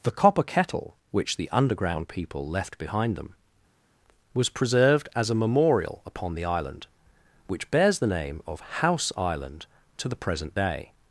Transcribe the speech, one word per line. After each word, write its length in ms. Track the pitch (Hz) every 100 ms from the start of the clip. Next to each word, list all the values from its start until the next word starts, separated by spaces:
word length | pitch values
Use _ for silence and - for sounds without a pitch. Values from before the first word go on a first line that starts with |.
The 80 | -
copper 300 | - 202 196
kettle, 540 | - - 180 - - _ _
which 260 | 101 - -
the 120 | 85
underground 580 | 123 135 98 90 82 82
people 400 | - 82 71 71
left 300 | 90 - -
behind 360 | 78 104 117
them, 200 | 87 73 - _ _ _ _ _ _ _ _ _
was 140 | 123 123
preserved 640 | - 123 123 131 147 -
as 160 | 117 113
a 60 |
memorial 680 | 113 113 131 160 117 - -
upon 280 | 87 - 90
the 120 | 82
island, 420 | 87 87 69 69 - _ _ _ _ _ -
which 220 | 90 -
bears 280 | 143 196 190
the 80 | 117
name 340 | 87 71 78 -
of 140 | 76
House 500 | - - 165 170 - -
Island 480 | 90 78 67 78 - _ _ -
to 100 | 127
the 80 |
present 400 | 117 - 80 78
day. 400 | 104 98 71 - _ _